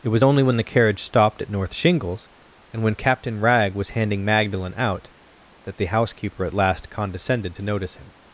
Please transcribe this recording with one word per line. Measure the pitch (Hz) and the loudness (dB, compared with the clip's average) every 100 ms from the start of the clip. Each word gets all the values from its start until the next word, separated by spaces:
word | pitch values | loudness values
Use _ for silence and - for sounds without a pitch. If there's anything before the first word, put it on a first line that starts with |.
It | 123 | 2
was | 110 | 4
only | 135 143 | 6 6
when | 131 117 | 4 2
the | |
carriage | - 127 113 101 | 2 4 4 2
stopped | - 123 107 - | 0 2 2 0
at | 101 | -6
North | 101 92 | -4 -4
Shingles, | - 170 175 87 92 - _ - _ _ | 0 0 2 -2 -8 -12 _ -20 _ _
and | 113 | -2
when | 110 | -2
Captain | 104 131 127 120 107 | 0 0 0 -4 0
Wragge | 110 123 101 | 2 4 2
was | 101 98 | -2 -4
handing | 117 107 101 | -2 -2 0
Magdalen | 98 107 107 98 90 104 | 0 0 0 -4 -6 -4
out, | 120 92 - - - _ - _ | -2 -4 -8 -20 -20 _ -20 _
that | - - | -14 -6
the | |
housekeeper | 92 110 117 - 104 - | -2 0 0 -4 -8 -4
at | 90 | -4
last | 95 95 92 - | 0 0 0 -6
condescended | - 104 90 - 123 101 | -8 -8 -6 -4 -4 -4
to | 87 | -8
notice | 101 104 92 | -4 -4 -6
him. | - - - - | -10 -20 -20 -20